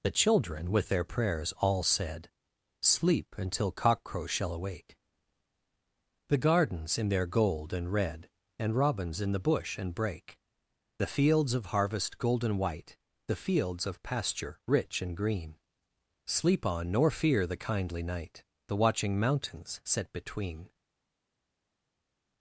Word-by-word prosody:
The - - +1
children 90 - +3
with 110 -3 +2
their 90 -3 +2
prayers 85 -4 -2
all 95 -2 +2
said - - +1 0.5
Sleep 175 -1 +4
until 95 0 -1
cockcrow 115 +5 0
shall - - -1
awake 85 0 -8 1.3
The 145 - +3
gardens 135 - +3
in 110 -3 -1
their 95 -2 +1
gold 90 -6 +1
and 90 +1 -4
red 85 -6 -2 0.3
And 110 0 -1
robins 105 - +1
in 100 -1 -1
the 100 - 0
bush 155 +12 0
and 95 -4 -5
brake. 110 -2 -5 0.6
The - - 0
fields 145 -2 +3
of 125 -6 -2
harvest 100 +2 0
golden 120 -3 0
white, 95 -5 -4 0.3
The - - 0
fields 90 0 -1
of - - -6
pasture - - -3
rich - - +1
and 90 -2 -6
green, 90 -6 -3 0.7
Sleep 180 +3 +2
on 85 0 -2
nor 145 +10 +5
fear 140 - +2
the 90 0 -5
kindly 90 -5 -3
night, 85 -1 -7 0.2
The 100 - -3
watching 110 -2 +2
mountains 135 +6 -2
set - - 0
between. 90 -4 -8
100 Hz, 135 wpm, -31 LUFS, 90-115 Hz, 1.3 s, nor